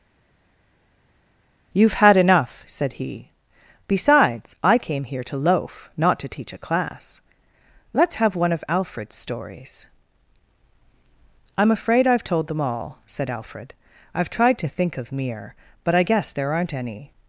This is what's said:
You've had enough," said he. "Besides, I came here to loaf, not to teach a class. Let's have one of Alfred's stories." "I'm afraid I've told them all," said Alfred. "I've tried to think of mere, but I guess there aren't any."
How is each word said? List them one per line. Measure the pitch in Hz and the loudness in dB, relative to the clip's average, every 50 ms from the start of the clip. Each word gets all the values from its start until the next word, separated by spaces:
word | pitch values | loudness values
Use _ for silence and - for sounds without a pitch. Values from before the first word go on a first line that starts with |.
| _ _ _ _ _ _ _ _ _ _ _ _ _ _ _ _ _ _ _ _ _ _ _ _ _ _ _ _ _ _ _ _ _ _ | _ _ _ _ _ _ _ _ _ _ _ _ _ _ _ _ _ _ _ _ _ _ _ _ _ _ _ _ _ _ _ _ _ _
You've | _ 185 214 220 - | _ 4 4 4 6
had | - 208 208 202 | 6 6 8 8
enough," | 190 180 185 190 160 123 - - - - | 8 6 6 6 4 4 -2 -10 -20 -16
said | - - - 143 131 - | -14 -4 -4 -4 -4 -4
he. | - 135 135 117 113 120 _ _ _ _ _ _ _ _ _ _ _ _ | -6 -8 -8 -8 -12 -16 _ _ _ _ _ _ _ _ _ _ _ _
"Besides, | - 202 190 - - 294 294 214 131 117 117 - - - _ - | -2 0 2 4 6 6 6 6 4 0 -6 -12 -18 -12 _ 2
I | 175 214 | 2 2
came | 247 - - 151 139 139 | 2 0 -4 -6 -6 -6
here | 113 139 123 127 | -6 -8 -8 -8
to | - 143 | -6 -6
loaf, | 135 139 165 185 143 90 - - - - - _ | -2 2 2 2 2 0 -6 -14 -18 -20 -14 _
not | - 156 180 - - | 0 0 0 0 0
to | - | -6
teach | 131 - - 123 - | -10 -10 -10 -10 -12
a | 123 | -12
class. | - - - 160 185 160 - - - - - - - _ _ _ _ _ _ _ _ _ _ _ _ _ _ - | -16 -6 -2 -2 -2 -2 -4 -10 -14 -16 -16 -16 -18 _ _ _ _ _ _ _ _ _ _ _ _ _ _ 0
Let's | 240 339 349 - | 0 2 2 2
have | - 226 214 180 | 0 0 0 2
one | 180 175 170 | 2 0 0
of | 170 156 - | 0 -2 -2
Alfred's | - 160 185 185 - - 120 107 _ - | -2 -2 -2 -2 -4 -8 -12 -10 _ -8
stories." | - - - 120 120 92 98 101 127 131 - - - - _ _ _ _ _ _ _ _ _ _ _ _ _ _ _ _ _ _ _ _ _ _ _ _ _ _ _ _ _ _ _ _ _ _ | -8 -6 -6 -8 -8 -8 -12 -14 -14 -16 -14 -14 -14 -16 _ _ _ _ _ _ _ _ _ _ _ _ _ _ _ _ _ _ _ _ _ _ _ _ _ _ _ _ _ _ _ _ _ _
"I'm | - 208 220 | 2 2 2
afraid | 220 - - - 226 247 254 | 2 0 2 2 4 4 4
I've | 254 247 226 - | 4 2 0 0
told | - 180 160 156 | -2 -2 -2 -2
them | - 156 156 | -2 -4 -2
all," | 147 127 117 117 - - 139 _ _ | -2 -2 -2 -4 -8 -10 -12 _ _
said | - - - 139 127 | -12 -6 -6 -4 -4
Alfred. | 123 113 110 - - 107 113 - - _ _ _ _ _ _ _ - | -6 -8 -10 -12 -14 -16 -16 -16 -20 _ _ _ _ _ _ _ -4
"I've | 170 175 - | -4 -4 -4
tried | - - 233 247 254 - | 0 2 2 2 2 0
to | - | -4
think | 143 - - 180 175 - | -6 -2 -2 -2 -2 -2
of | 135 120 - | -6 -8 -6
mere, | 135 135 135 127 113 107 107 110 - - _ - - _ _ | -6 -4 -4 -4 -6 -8 -12 -16 -18 -20 _ -20 -20 _ _
but | 175 170 | 2 2
I | 180 180 | 2 2
guess | - 220 208 156 - | 2 2 0 0 -2
there | - 143 139 139 151 | -4 -4 -2 -2 -2
aren't | 165 180 160 151 | -2 -2 -4 -4
any." | 131 127 120 104 104 143 - _ _ _ | -6 -6 -8 -10 -12 -16 -20 _ _ _